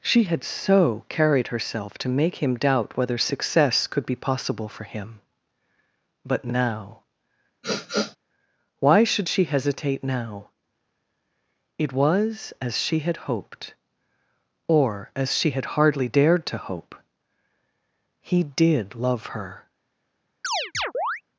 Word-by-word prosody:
She 235 Hz, -1 st, +5 dB
had 170 Hz, -5 st, -2 dB
so 170 Hz, -, +2 dB
carried 150 Hz, -5 st, +3 dB
herself 115 Hz, -3 st, -5 dB
to 130 Hz, -, -3 dB
make 150 Hz, +7 st, +1 dB
him 130 Hz, -4 st, 0 dB
doubt 130 Hz, -4 st, +1 dB
whether 125 Hz, -2 st, 0 dB
success -, -, +3 dB
could -, -, -3 dB
be 125 Hz, -, -2 dB
possible 125 Hz, -4 st, -3 dB
for 110 Hz, -, -12 dB
him. 105 Hz, 0 st, -11 dB, 1.0 s
But -, -, -1 dB
now, 115 Hz, -3 st, -3 dB, 1.8 s
why 155 Hz, +10 st, +7 dB
should 205 Hz, -5 st, +1 dB
she 190 Hz, -, +3 dB
hesitate 140 Hz, -2 st, -2 dB
now? 115 Hz, -6 st, -5 dB, 1.3 s
It 150 Hz, -4 st, -2 dB
was 195 Hz, +12 st, +1 dB
as 125 Hz, -3 st, -3 dB
she 160 Hz, -, +1 dB
had 165 Hz, +2 st, -4 dB
hoped, 120 Hz, -7 st, -7 dB, 0.9 s
or 130 Hz, -11 st, +2 dB
as 135 Hz, 0 st, 0 dB
she 155 Hz, -, +3 dB
had 135 Hz, +2 st, -5 dB
hardly 150 Hz, -4 st, +4 dB
dared 150 Hz, +7 st, +4 dB
to 115 Hz, -, -3 dB
hope. 90 Hz, -5 st, -9 dB, 1.3 s
He 180 Hz, -1 st, +1 dB
did 145 Hz, -, +2 dB
love 125 Hz, -1 st, -2 dB
her. -, -, -10 dB
135 Hz, 115 wpm, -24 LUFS, 115-155 Hz, 1.8 s, why